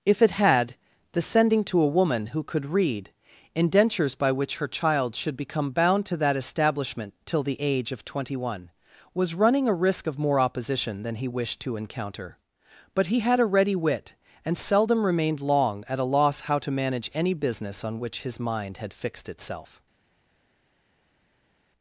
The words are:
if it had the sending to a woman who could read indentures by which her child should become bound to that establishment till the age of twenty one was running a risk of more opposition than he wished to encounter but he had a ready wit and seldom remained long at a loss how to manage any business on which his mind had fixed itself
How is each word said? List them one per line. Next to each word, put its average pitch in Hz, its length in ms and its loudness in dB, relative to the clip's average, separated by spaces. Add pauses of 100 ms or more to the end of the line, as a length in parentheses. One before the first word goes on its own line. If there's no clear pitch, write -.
if 202 200 4
it 208 80 6
had 139 440 2 (360)
the 170 100 0
sending 220 440 4
to 180 160 2
a 151 60 6
woman 143 400 2
who 156 140 -2
could 147 320 -4
read 143 400 0 (400)
indentures 170 640 2
by 135 160 2
which 135 260 -2
her 147 100 -4
child 139 480 0
should 143 220 -4
become 143 320 -2
bound 180 380 2
to 175 100 -4
that 143 180 2
establishment 139 800 -2 (120)
till 151 180 0
the 135 160 -2
age 135 320 -2
of 131 140 -10
twenty 135 320 -6
one 104 340 -6 (420)
was 175 220 -2
running 247 320 4
a 220 60 2
risk 185 340 0
of 143 140 -2
more 143 200 2
opposition 123 600 0
than 117 140 -4
he 127 140 -4
wished 120 320 -6
to 120 160 -4
encounter 104 600 -8 (560)
but 190 140 2
he 220 140 0
had 247 200 2
a 226 60 4
ready 196 280 2
wit 156 400 -2 (300)
and 165 140 -2
seldom 220 440 2
remained 160 380 0
long 135 480 0
at 131 100 -2
a 131 120 -2
loss 143 300 2
how 147 180 -2
to 143 120 -6
manage 131 440 -2
any 175 180 0
business 120 500 -4
on 113 160 -6
which 117 220 -8
his 127 180 -8
mind 110 380 -4
had 104 160 -10
fixed - 380 -10
itself - 500 -12 (2000)